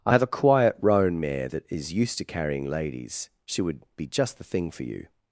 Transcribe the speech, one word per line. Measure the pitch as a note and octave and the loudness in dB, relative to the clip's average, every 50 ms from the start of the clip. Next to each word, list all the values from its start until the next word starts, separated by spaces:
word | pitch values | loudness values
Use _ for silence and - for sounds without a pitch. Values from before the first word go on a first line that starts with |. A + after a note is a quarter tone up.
| _ | _
I | - | 6
have | B2 A#2+ | 4 4
a | B2+ B2+ - - | 4 2 -2 2
quiet | - C#3 C3+ C3+ B2 A2+ - - | 4 6 6 6 6 4 2 2
roan | - G#2 G#2 G2+ G2 F2+ F2 E2 | 2 4 4 6 4 2 2 0
mare | D#2+ D2 C#2 C2+ C2 C2 | -2 -2 -2 -4 -4 -4
that | - D#2 - _ | -6 -8 -8 _
is | - D#2+ C#2+ D#2+ | -8 -8 -6 -4
used | E2+ G#2+ A#2+ A#2 - - | -2 -2 -2 -2 -2 -8
to | - | -8
carrying | - - F2 D#2+ D2+ C#2+ C#2 C#2 | -6 -6 -4 -2 -2 -2 -2 -4
ladies; | C#2 D2+ D#2+ D#2 D2+ B1+ B1 A#1+ A1 - - - _ _ _ _ | -4 -4 -4 -4 -4 -6 -8 -12 -10 -12 -12 -14 _ _ _ _
she | - - - | -6 -4 -2
would | F#2+ E2+ D2 B1+ _ _ _ | -2 -2 -4 -6 _ _ _
be | - D#2 | -10 -10
just | C#2 - - C3+ - - | -4 0 -2 -2 -2 -2
the | _ - | _ -10
thing | _ - F#2+ F2 E2 | _ -4 -2 -2 -4
for | - - C2 | -6 -8 -8
you. | A#1+ G#1 G1+ G1+ _ _ _ _ _ | -8 -8 -10 -12 _ _ _ _ _